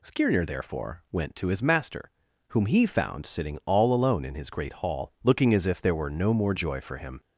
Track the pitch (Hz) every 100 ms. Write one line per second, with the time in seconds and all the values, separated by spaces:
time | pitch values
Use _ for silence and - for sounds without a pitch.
0 | - - - 110 78 65 - 64 55 -
1 | _ 90 78 - 90 98 135 160 - -
2 | - _ _ _ _ 117 104 196 226 -
3 | 57 50 - - 76 73 - 98 120 123
4 | 131 101 67 73 71 - 73 - 90 69
5 | - _ 120 131 127 104 90 87 95 80
6 | 73 76 101 113 101 95 82 67 - 67
7 | 67 65 _